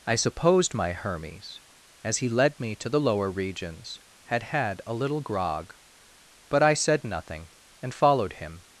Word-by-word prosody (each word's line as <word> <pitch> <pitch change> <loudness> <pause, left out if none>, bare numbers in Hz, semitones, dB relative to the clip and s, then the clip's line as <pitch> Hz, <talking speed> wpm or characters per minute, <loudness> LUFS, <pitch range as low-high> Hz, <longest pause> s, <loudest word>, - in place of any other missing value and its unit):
I 115 - +3
supposed 170 +9 +4
my 85 -8 -2
Hermes, 85 -5 -9 0.4
as 110 0 +1
he 125 - -1
led 130 +5 +3
me 115 -5 -5
to - - -7
the 150 - +3
lower 100 -8 +1
regions, 90 -3 -7 0.3
had - - -1
had - - -2
a 115 - -5
little 140 +5 -2
grog, 105 -9 -4 0.7
but 145 +1 +4
I 150 0 +8
said 155 0 +2
nothing, 85 -7 -9 0.3
and 125 0 -7
followed 140 -11 +4
him. 80 +2 -14
115 Hz, 165 wpm, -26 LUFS, 95-145 Hz, 0.7 s, I